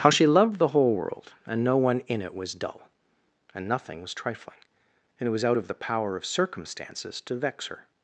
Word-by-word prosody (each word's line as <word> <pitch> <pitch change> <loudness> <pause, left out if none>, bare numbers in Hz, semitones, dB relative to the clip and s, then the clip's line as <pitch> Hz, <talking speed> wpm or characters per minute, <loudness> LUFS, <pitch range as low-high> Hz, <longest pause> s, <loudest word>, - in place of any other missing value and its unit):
How 145 - +10
she 155 +2 +8
loved 200 +7 +6
the 165 - +6
whole 135 -6 +5
world, 90 - -7
and 115 +1 -2
no 125 +2 +4
one 125 -1 +4
in 115 -4 -2
it 90 - -9
was 95 -1 -6
dull, - - -9 0.7
and 95 0 -8
nothing 115 -10 -3
was 90 - -8
trifling, - - -7 0.6
and 125 - -3
it 115 - +1
was 110 +2 -1
out 120 0 +4
of 110 -7 -2
the - - -3
power 110 -4 -3
of - - -8
circumstances 180 - -4
to - - -6
vex - - -3
her! - - -14
120 Hz, 215 wpm, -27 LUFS, 95-140 Hz, 0.7 s, How